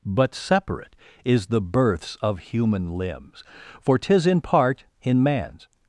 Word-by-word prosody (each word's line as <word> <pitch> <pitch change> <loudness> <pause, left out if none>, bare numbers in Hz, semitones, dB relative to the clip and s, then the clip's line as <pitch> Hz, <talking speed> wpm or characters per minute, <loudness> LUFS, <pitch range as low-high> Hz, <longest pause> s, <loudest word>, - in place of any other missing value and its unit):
But 125 +6 +1
separate 190 +1 -2 0.3
is 125 -6 +2
the 115 -1 0
births 100 -1 0
of 105 -4 -2
human 105 -2 -2
limbs; 90 0 -9 0.4
For 135 -1 +3
'tis 195 +3 +3
in 180 -2 +4
part 125 -3 +2 0.2
in 125 0 +3
man's. 140 -3 -2
125 Hz, 145 wpm, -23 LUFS, 100-135 Hz, 0.4 s, in